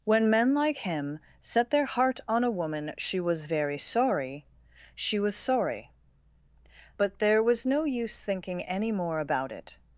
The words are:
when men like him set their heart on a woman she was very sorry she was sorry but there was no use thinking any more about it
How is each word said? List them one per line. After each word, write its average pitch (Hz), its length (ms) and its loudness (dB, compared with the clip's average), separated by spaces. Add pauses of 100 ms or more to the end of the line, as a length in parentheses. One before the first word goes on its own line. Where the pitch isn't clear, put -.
when 220 280 4
men 233 240 4
like 294 220 0
him 151 420 -4 (200)
set 233 300 0
their 294 160 2
heart 254 420 0
on 233 160 0
a 247 60 2
woman 156 480 -4
she - 220 -4
was 170 260 -2
very 147 320 -2
sorry 151 680 -2 (500)
she - 240 -2
was 202 160 0
sorry 175 560 0 (1040)
but 202 220 0
there 214 240 4
was 233 220 2
no 277 180 2
use 240 400 0
thinking 185 400 -4
any 214 300 -2
more 170 260 -2
about 135 320 -2
it - 280 -14 (180)